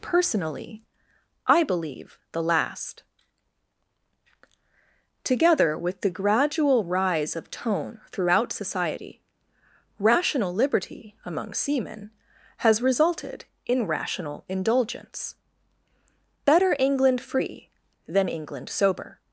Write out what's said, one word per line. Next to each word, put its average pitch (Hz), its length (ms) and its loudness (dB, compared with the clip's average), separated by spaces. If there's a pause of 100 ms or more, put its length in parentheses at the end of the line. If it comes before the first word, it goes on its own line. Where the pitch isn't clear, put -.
Personally, 214 800 -2 (640)
I 320 160 6
believe 165 540 -4 (140)
the 165 120 -2
last. 165 600 -2 (2250)
Together 247 540 4
with 175 240 -4
the 185 80 2
gradual 233 760 2
rise 175 520 0
of 165 160 -10
tone 156 500 -4 (100)
throughout 190 400 2
society, - 720 -6 (760)
rational 220 540 2
liberty 214 720 -2
among 165 280 -6
seamen 233 580 -6 (480)
has 220 220 4
resulted 294 640 0 (220)
in 240 200 0
rational 151 600 -4
indulgence. 220 880 -2 (1080)
"Better 359 340 4
England 262 420 2
free - 480 -4 (380)
than 185 220 2
England 147 400 -8
sober." - 520 -2 (120)